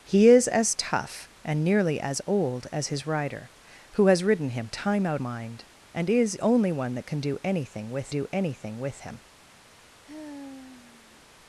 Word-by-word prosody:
He 205 +4 +7
is 245 +1 +9
as 225 -1 +2
tough, - - -4
and 155 -1 -2
nearly 180 -4 +2
as 140 -1 -4
old 135 -10 -1
as 150 -4 -3
his 145 0 -6
rider, 150 -3 -5 0.4
who 205 -2 +4
has 185 -2 +5
ridden 175 -10 +1
him 120 -2 -7
time 205 - -1
out 150 -4 -2
mind, 115 -2 -9 0.3
and 170 +3 -3
is, 225 -4 +2
only 215 -3 +3
one 130 -5 -4
that 120 - -9
can 155 -3 -5
do 140 -1 -4
anything 130 - -5
with 135 +2 -7
do 145 -1 -4
anything 130 - -5
with 135 +1 -8
him. - - -15
150 Hz, 160 wpm, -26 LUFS, 130-195 Hz, 0.4 s, is